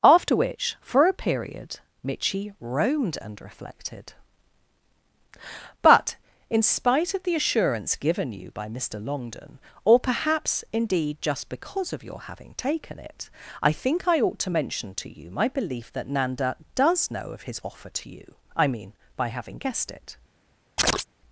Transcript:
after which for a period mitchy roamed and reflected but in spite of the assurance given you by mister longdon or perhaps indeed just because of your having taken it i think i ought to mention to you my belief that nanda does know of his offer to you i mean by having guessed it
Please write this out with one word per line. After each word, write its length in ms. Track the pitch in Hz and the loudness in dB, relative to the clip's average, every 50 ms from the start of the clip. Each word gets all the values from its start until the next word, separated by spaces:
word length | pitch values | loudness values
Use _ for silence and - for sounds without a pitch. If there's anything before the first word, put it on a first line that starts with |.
| - | 12
after 320 | 247 320 349 - - 269 | 10 10 10 8 2 2
which 420 | 175 123 95 - - - - - - | 2 2 0 0 -4 -6 -6 -6 -8
for 240 | _ - - 254 311 | _ 2 4 6 6
a 80 | 370 381 | 6 4
period 680 | - - 202 139 123 104 - - - - - - - _ _ _ _ - | 0 0 0 0 0 -2 -6 -8 -10 -10 -10 -12 -14 _ _ _ _ -6
mitchy 480 | 131 135 - - - - 196 202 208 196 _ | -6 -4 -2 -4 -4 -2 -4 -6 -6 -10 _
roamed 580 | 127 120 123 139 175 247 302 302 254 180 - - | -8 -4 0 2 2 2 2 2 0 0 -2 -4
and 180 | - 107 104 - | -8 -10 -10 -10
reflected 760 | - - - - - - - _ - - - 104 - - - - - _ _ _ _ _ _ _ _ _ _ _ _ _ _ _ _ _ _ _ _ _ - - - - - - - - - _ | -12 -16 -14 -14 -14 -14 -14 _ -14 -12 -12 -12 -16 -18 -20 -20 -20 _ _ _ _ _ _ _ _ _ _ _ _ _ _ _ _ _ _ _ _ _ -20 -18 -16 -16 -14 -14 -16 -18 -16 _
but 340 | - 320 262 - - - - - _ _ _ _ _ _ | 8 8 8 8 6 -4 -12 -12 _ _ _ _ _ _
in 140 | - 226 | 0 2
spite 520 | 220 - - - - 247 254 294 349 - - | 2 0 -2 0 0 2 2 2 0 0 -4
of 100 | 359 - | -4 -2
the 120 | 359 339 | -2 -2
assurance 600 | 311 - - - 240 190 151 120 107 - - - | 0 -2 0 2 2 2 2 0 -2 -2 -6 -6
given 360 | - - 147 175 214 170 127 | -2 0 0 0 0 -2 -4
you 180 | 104 95 92 95 | -6 -8 -10 -10
by 180 | - 104 107 107 | -8 -8 -8 -6
mister 280 | 110 123 - - - 107 | -6 -6 -6 -6 -6 -8
longdon 640 | 104 127 147 139 123 117 107 - - - 117 - - - - - _ | -6 -4 -6 -6 -6 -8 -10 -12 -16 -16 -20 -20 -20 -20 -20 0 _
or 160 | 208 226 247 | 6 6 8
perhaps 640 | - 262 233 - - 302 320 311 - - - - - _ | 6 0 -2 0 0 0 0 0 0 -4 -4 -4 -6 _
indeed 480 | - 226 233 220 190 170 156 147 151 _ | -2 -2 2 2 2 2 2 0 -4 _
just 300 | - 156 143 - - - | -2 -2 -2 -2 -6 -10
because 420 | 127 - - - - 392 370 - | -10 -12 -10 -6 -4 -4 -4 -4
of 100 | - 123 | -6 -8
your 200 | - 95 87 - | -8 -12 -12 -12
having 320 | - - 85 - - - - | -10 -12 -12 -12 -14 -12 -12
taken 440 | - - 269 320 320 - - - - | -4 -2 -2 -2 -2 -4 -8 -12 -10
it 300 | - - - - - - - - - - - - | -12 -14 -14 -14 -16 -16 -16 -20 -18 -18 -10 0
i 120 | - 151 151 | 2 2 2
think 340 | - - 254 302 359 - 359 | 2 0 0 0 2 2 2
i 140 | 339 302 | 4 4
ought 160 | 233 185 - - | 4 2 0 -2
to 100 | - 185 | -4 0
mention 460 | 170 165 139 - - - - 98 95 | 0 0 0 0 -6 -8 -8 -8 -10
to 140 | - - - | -10 -10 -10
you 240 | - - 73 87 | -12 -12 -14 -8
my 160 | 92 123 202 254 | -2 -2 -2 0
belief 440 | - 285 226 151 127 120 113 - | 0 -2 -2 -2 -4 -6 -8 -8
that 160 | - 127 - - | -8 -8 -6 -2
nanda 460 | 143 139 131 127 127 123 135 127 - - - _ - | -2 0 0 -2 -2 -2 -2 -2 -2 -6 -14 _ 0
does 340 | - 269 320 359 339 - - | 4 4 4 4 2 -2 -4
know 220 | - 101 107 104 | -4 -6 -6 -6
of 100 | 107 - | -10 -10
his 180 | - - 113 - | -10 -10 -10 -8
offer 260 | - 104 - - - 90 | -8 -10 -12 -10 -16 -10
to 220 | - - - - | -10 -10 -10 -10
you 160 | 95 80 - - - _ _ _ - | -14 -14 -16 -20 -20 _ _ _ 0
i 140 | - 156 139 | 2 2 2
mean 240 | 123 110 104 98 - _ _ _ _ | 2 -2 -8 -14 -18 _ _ _ _
by 120 | - 127 117 | -4 -4 -4
having 280 | 110 127 - - - | -4 -6 -8 -10 -12
guessed 340 | - - 269 233 - - - | -4 -4 -4 -2 -2 -6 -6
it 280 | - - - - - - _ _ _ _ _ _ _ _ _ _ _ - - - - - - _ _ _ _ - | -10 -14 -16 -20 -20 -20 _ _ _ _ _ _ _ _ _ _ _ 0 2 2 2 0 -6 _ _ _ _ -20